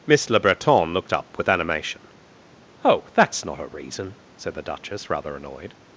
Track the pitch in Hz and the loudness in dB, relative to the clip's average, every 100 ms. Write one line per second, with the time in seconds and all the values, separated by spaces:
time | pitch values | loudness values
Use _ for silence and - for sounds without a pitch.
0 | - 151 - 110 101 92 - 127 82 90 | 4 2 4 4 4 2 4 4 2 -2
1 | - 73 - - - 92 82 78 - - | -2 -4 -4 -4 0 2 0 -4 -6 -12
2 | - - - - - - - - 277 - | -18 -20 -20 -20 -20 -20 -20 0 2 2
3 | - - 165 - 90 71 73 76 67 - | 2 2 2 0 -8 -10 -10 -12 -12 -10
4 | 98 107 - - 85 80 76 71 - 101 | -10 -12 -20 -10 -10 -8 -10 -10 -10 -12
5 | - 78 76 71 71 67 85 - - | -4 -6 -4 -10 -12 -14 -16 -18 -20